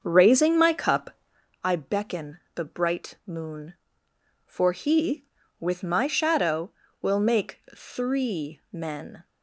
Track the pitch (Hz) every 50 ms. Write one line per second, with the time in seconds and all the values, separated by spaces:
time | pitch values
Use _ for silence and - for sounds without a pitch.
0 | _ 170 165 180 180 214 262 254 302 320 330 330 330 330 320 320 - 170 139 139
1 | - - _ _ _ _ _ _ _ _ _ _ - 185 185 165 143 _ 208 202
2 | 214 220 - 170 151 147 170 - _ _ _ - 160 - _ - 175 170 175 175
3 | - - - _ _ - 165 165 160 160 156 151 151 160 - _ _ _ _ _
4 | _ _ _ _ _ _ _ _ _ _ - - 180 180 175 - - 285 311 320
5 | 160 190 294 - _ _ _ _ _ _ _ _ - 175 180 180 - 170 175 190
6 | 247 302 - - - - 330 294 185 165 156 160 170 202 _ _ _ _ _ _
7 | - 190 196 202 208 220 240 214 196 - - _ _ - - - - - - -
8 | 247 247 269 277 262 240 202 160 147 147 156 _ _ _ - 170 165 160 151 147
9 | 156 170 - 165 165 _ _ _